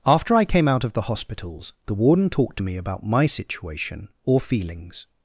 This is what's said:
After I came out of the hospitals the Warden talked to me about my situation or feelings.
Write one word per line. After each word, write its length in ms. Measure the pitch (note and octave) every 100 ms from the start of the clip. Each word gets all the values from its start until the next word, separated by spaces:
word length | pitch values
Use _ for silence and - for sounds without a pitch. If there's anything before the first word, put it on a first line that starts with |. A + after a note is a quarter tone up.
After 320 | - D#3 -
I 100 | A#3
came 220 | G#3+ F3+ D3+
out 160 | B2+
of 100 | A#2+
the 100 | A#2
hospitals 680 | - A2 - A2 F2 D#2+ - _
the 80 | -
Warden 380 | G2+ A#2+ F3+ G3
talked 260 | - A#2 -
to 60 |
me 160 | F#2+ F#2
about 260 | G2 F#2+
my 240 | G#2 A#2+
situation 840 | D#3 - - - E2+ D#2 - D#2 - _ -
or 160 | C3
feelings. 640 | - A#2+ E2+ E2 E2+ - - _